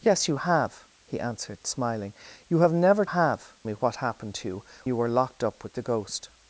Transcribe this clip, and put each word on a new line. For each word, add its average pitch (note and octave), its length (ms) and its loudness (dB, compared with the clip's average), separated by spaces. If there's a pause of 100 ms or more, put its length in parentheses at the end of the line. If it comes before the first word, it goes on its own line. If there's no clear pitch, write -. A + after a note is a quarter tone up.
"Yes, G3+ 240 4
you D3 100 0
have," D3+ 500 0 (180)
he - 140 -6
answered, A2 480 -8
smiling, A2+ 480 -4 (320)
"you E3+ 100 2
have E3 160 6
never F#3+ 320 4
have E3 600 0
me A2 80 -4
what A#2 240 0
happened A2+ 380 -6
to - 140 -8
you F#2+ 160 -8 (200)
you B2+ 120 -2
were A#2 120 0
locked B2 360 0
up - 180 -4
with - 120 -14
the A#2+ 80 -6
ghost." - 480 -4 (180)